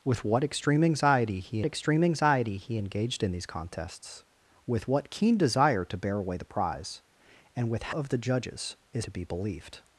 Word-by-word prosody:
With 120 -7 0
what 115 +5 +3
extreme 150 +1 +2
anxiety 135 - +4
he 105 +4 -5
extreme 155 +1 +2
anxiety 145 - +3
he 110 +3 -6
engaged 105 +4 -3
in 105 - +1
these 90 +1 -6
contests, 80 +2 -10 0.4
with 120 0 -2
what 140 +2 +1
keen 225 +2 +3
desire 115 - +5
to 90 - -7
bear 100 +2 -2
away 95 -2 -4
the - - -10
prize, - - -4 0.5
and 120 -2 -2
with 115 +5 -4
of 150 -4 -4
the 130 - +1
judges, 125 -2 -3 0.2
is - - -4
to - - -6
be 90 - -8
believed. 90 +2 -7
115 Hz, 180 wpm, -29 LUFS, 100-145 Hz, 0.5 s, desire